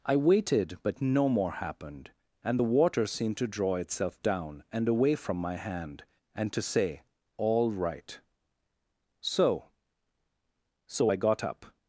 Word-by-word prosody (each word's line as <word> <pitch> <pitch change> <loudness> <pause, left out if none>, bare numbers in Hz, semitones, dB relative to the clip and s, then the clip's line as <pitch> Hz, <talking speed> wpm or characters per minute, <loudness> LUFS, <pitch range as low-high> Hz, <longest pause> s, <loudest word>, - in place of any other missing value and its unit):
I 135 - +2
waited, 170 - +4
but 105 +6 -3
no 135 +1 +4
more 95 - 0
happened, 75 -3 -10 0.3
and 120 +2 0
the 120 -2 +2
water 130 -4 +4
seemed 110 +1 -2
to 125 - -1
draw 100 -3 -1
itself 90 - -4
down 80 -8 -2
and 115 +1 -1
away 130 +6 +4
from 90 - -5
my 90 0 -4
hand, 85 -5 -8 0.3
and - - -3
to - - -1
say - - 0 0.3
"All 115 +1 +2
right." 85 -5 -5 1.0
So - - +1 1.2
So - - +2
I - - +4
got 110 +3 +1
up. - - -7
110 Hz, 145 wpm, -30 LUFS, 90-125 Hz, 1.2 s, waited